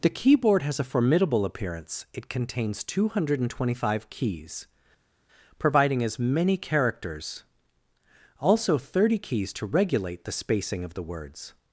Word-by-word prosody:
The 170 - +5
keyboard 235 - +5
has 145 -1 -3
a - - +1
formidable 130 - +3
appearance. 85 -4 -7
It - - -11
contains 120 -4 -4
two 205 +3 0
hundred 145 - 0
twenty 120 0 -3
five 110 +1 -1
keys, 85 - -6 0.9
providing 140 -4 +4
as 110 0 -3
many 165 +10 +2
characters; 115 - -2 1.0
also 200 -5 +4
thirty 210 - +2
keys 115 - -4
to 105 - -6
regulate 100 - 0
the - - -8
spacing 100 -3 -2
of 90 -1 -9
the 90 - -7
words. 80 -3 -11
125 Hz, 140 wpm, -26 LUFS, 100-170 Hz, 1.0 s, The